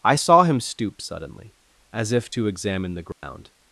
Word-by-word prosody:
I 135 - +5
saw 170 +5 +7
him 150 -8 +1
stoop 110 -3 -7
suddenly, - - -14 0.4
as 115 +1 -5
if 120 -1 -2
to 115 -4 -3
examine 95 -2 -5
the 85 - -11
ground. - - -17
110 Hz, 180 wpm, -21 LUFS, 95-130 Hz, 0.4 s, saw